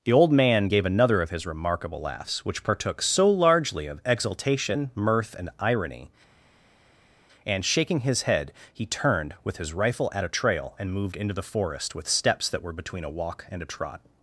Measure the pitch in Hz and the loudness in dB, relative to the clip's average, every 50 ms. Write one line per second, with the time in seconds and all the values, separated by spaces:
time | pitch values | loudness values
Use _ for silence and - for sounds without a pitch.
0 | _ 117 117 139 170 165 147 139 131 127 117 107 101 95 101 101 92 92 95 104 | _ 6 8 8 8 8 6 6 6 6 4 4 4 4 2 2 4 4 4 4
1 | 123 123 110 92 85 80 90 82 78 87 80 80 85 87 87 - - 82 80 73 | 4 6 4 2 2 0 -4 -6 -6 -6 -6 -4 -2 -2 -2 -2 -4 -8 -8 -8
2 | 76 73 67 - 73 - - - - 107 90 - - - 104 - - 104 85 - | -8 -8 -8 -8 -8 -8 -10 -6 -6 -6 -6 -2 -2 -2 -2 0 -2 -6 -4 -2
3 | - - - - 190 202 202 185 170 165 165 170 147 - - 80 76 73 73 76 | -2 0 2 4 4 4 6 6 6 6 6 4 2 -2 -6 -6 -6 -6 -10 -6
4 | _ 123 123 113 - 107 95 - - 135 139 135 - - 101 143 143 131 - 104 | _ 0 0 2 0 -4 -4 -2 0 0 0 0 0 -2 -2 -2 -2 -4 -4 0
5 | 104 110 110 113 110 - - - 90 87 - - 95 110 123 110 87 71 62 62 | 2 2 2 2 0 -4 -10 -10 -10 -10 -6 -2 0 0 0 0 -2 -4 -8 -12
6 | 64 - _ _ _ _ _ _ _ _ _ _ _ _ _ _ _ _ _ _ | -16 -20 _ _ _ _ _ _ _ _ _ _ _ _ _ _ _ _ _ _
7 | _ _ _ _ _ _ - _ _ - 101 95 92 - - 160 160 - 180 143 | _ _ _ _ _ _ -20 _ _ -2 -2 -2 0 0 0 0 0 2 0 0
8 | 117 139 123 - - - 104 76 73 67 - - - - _ - 113 - - - | 0 0 0 0 2 2 0 0 0 -6 -12 -20 -20 -20 _ -10 -6 -6 -6 0
9 | - 143 110 82 76 73 - - _ 104 - - 87 78 80 92 104 120 117 - | 0 2 2 2 -2 -6 -10 -6 _ -8 -6 -6 -8 -8 -2 0 0 0 0 0
10 | 139 104 - 98 95 101 - - - 120 95 76 67 67 - - 104 92 92 98 | -4 -2 -2 -4 -4 -2 -4 0 0 0 0 0 -4 -10 -10 -8 -6 -4 -2 -2
11 | 101 95 90 80 104 104 98 95 95 - - 110 98 82 71 69 - - - 85 | -4 -4 -4 -4 -4 -4 -4 -6 -8 -4 -2 -2 -2 -2 -4 -6 -8 -8 -8 -8
12 | - - - - - 123 107 - - - - - - 87 82 82 78 - - 90 | -4 -2 -2 2 2 2 0 2 -2 -4 -4 -6 -6 -8 -10 -10 -10 -10 -10 -8
13 | 80 73 76 82 85 85 85 - - - 98 87 85 - - - 82 73 - - | -8 -8 -6 -6 -6 -6 -6 -10 -14 -12 -10 -10 -10 -10 -8 -8 -8 -8 -8 -16
14 | _ _ _ _ | _ _ _ _